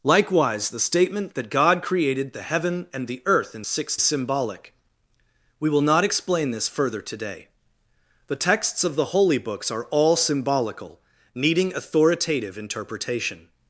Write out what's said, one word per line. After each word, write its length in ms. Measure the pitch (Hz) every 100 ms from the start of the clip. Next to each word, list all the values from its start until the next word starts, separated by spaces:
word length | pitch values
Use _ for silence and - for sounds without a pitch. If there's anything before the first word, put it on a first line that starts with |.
Likewise 640 | 131 180 202 185 131 107 -
the 100 | 117
statement 560 | - 170 185 208 196
that 160 | - 120
God 300 | 139 156 180
created 520 | - 185 143 131 139
the 80 | 110
heaven 460 | 95 165 175 175 175
and 140 | 135 120
the 140 | 127
earth 280 | 190 175 98
in 120 | 113
six 340 | 101 - 151 -
symbolic. 720 | - 147 123 139 117 92 - _ _ _ _ _ _ _ _ _
We 100 | 156
will 120 | 147
not 240 | 147 156
explain 460 | 202 - - 175 143
this 180 | 113 -
further 320 | - 131 104
today. 480 | - 107 107 85 - _ _ _ _ _ _ _ _
The 80 | 139
texts 480 | 175 214 - -
of 100 | 175
the 120 | 143 135
holy 300 | 185 196 131
books 340 | 104 101 -
are 140 | 113 120
all 240 | 147 156 165
symbolical 840 | - 143 127 139 113 - 90 - _ _ _
needing 380 | 123 147 165 185
authoritative 840 | 139 - 156 156 170 - 147 101 92
interpretation. 880 | 107 113 101 110 - 120 - 85 78 _